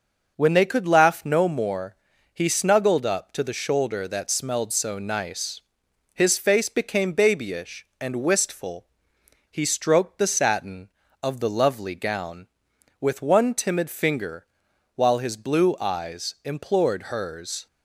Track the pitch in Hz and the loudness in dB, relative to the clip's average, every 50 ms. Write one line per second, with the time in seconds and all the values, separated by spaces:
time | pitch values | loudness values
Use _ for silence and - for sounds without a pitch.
0 | _ _ _ _ _ _ _ - 147 156 165 180 190 185 - 254 185 170 170 160 | _ _ _ _ _ _ _ 2 2 6 6 6 4 4 0 -2 0 4 6 8
1 | 160 165 170 - - 147 147 165 185 180 156 127 110 101 98 92 92 98 _ _ | 6 6 4 0 -4 0 2 2 2 2 0 -2 -2 -2 -2 -4 -6 -10 _ _
2 | _ _ _ _ _ _ _ - 170 165 - - - 185 202 220 196 208 180 147 | _ _ _ _ _ _ _ -2 -2 0 0 0 4 4 4 6 6 4 2 2
3 | 123 113 98 92 - _ - - 139 127 117 - - - 143 143 135 117 107 101 | 0 0 -2 -4 -6 _ -6 -4 -4 -4 -4 -8 -2 0 0 0 0 -2 -4 -6
4 | 95 92 101 101 92 - - - 135 131 123 120 113 107 - - - 110 101 98 | -6 -4 -6 -6 -4 -4 -6 -4 -4 -2 -2 -2 -2 -2 -2 -4 -2 -4 -6 -6
5 | 101 104 107 107 98 85 - - - - - - _ _ _ _ _ _ _ _ | -6 -4 -4 -4 -4 -6 -8 -8 -8 -10 -10 -14 _ _ _ _ _ _ _ _
6 | _ _ _ - 180 185 - - - 196 202 226 220 - _ 240 226 - - 202 | _ _ _ 0 2 2 2 0 2 2 2 2 0 0 _ -4 -4 0 -2 -2
7 | 190 185 160 208 208 220 214 151 120 98 90 85 87 - - - _ _ _ _ | -2 0 2 4 4 4 2 0 -4 -6 -6 -8 -8 -12 -16 -20 _ _ _ _
8 | 127 131 127 120 123 160 196 196 - - - - - 92 87 87 _ _ _ _ | -8 -6 -4 -2 0 2 2 2 0 -4 -6 -12 -10 -10 -10 -10 _ _ _ _
9 | _ _ _ _ _ _ _ _ _ _ _ 160 151 143 - - - 156 156 170 | _ _ _ _ _ _ _ _ _ _ _ -4 -4 -2 -4 -4 2 4 4 4
10 | 190 - _ - - 190 - - 139 117 107 101 - 98 95 92 92 _ _ _ | 4 0 _ -4 -2 -2 0 2 2 2 2 0 -4 -10 -14 -14 -16 _ _ _
11 | _ _ _ _ - 135 135 123 123 110 104 110 127 143 127 117 98 95 90 87 | _ _ _ _ -6 -6 -4 -2 -4 -2 2 4 2 2 2 0 -8 -8 -8 -4
12 | - 107 107 98 90 85 85 90 92 _ _ _ _ _ _ _ _ _ _ _ | -4 -4 -4 -4 -6 -10 -12 -14 -20 _ _ _ _ _ _ _ _ _ _ _
13 | 135 139 131 - 139 139 180 214 233 247 240 - - 196 180 175 170 151 - - | -2 -2 -2 -2 0 4 4 4 4 2 -2 -2 -4 -2 -2 -2 -2 -4 -4 -2
14 | - 156 151 127 104 85 80 87 _ _ _ _ _ _ _ _ _ _ _ - | -2 -2 -2 -2 -6 -8 -10 -12 _ _ _ _ _ _ _ _ _ _ _ 2
15 | 123 123 123 120 127 123 110 110 110 131 147 160 180 185 170 - 107 101 92 87 | 2 4 4 2 -2 -6 -8 -8 -4 -2 2 4 4 2 2 0 -4 -4 -4 -4
16 | 85 85 85 87 - - - _ _ 143 147 147 - - 196 190 175 131 101 92 | -6 -10 -12 -10 -10 -12 -12 _ _ -10 -10 -10 -4 0 2 2 2 2 0 -4
17 | 92 - 120 113 98 85 78 82 87 - - - - _ _ _ | -6 -8 -8 -6 -6 -8 -10 -12 -12 -10 -12 -12 -12 _ _ _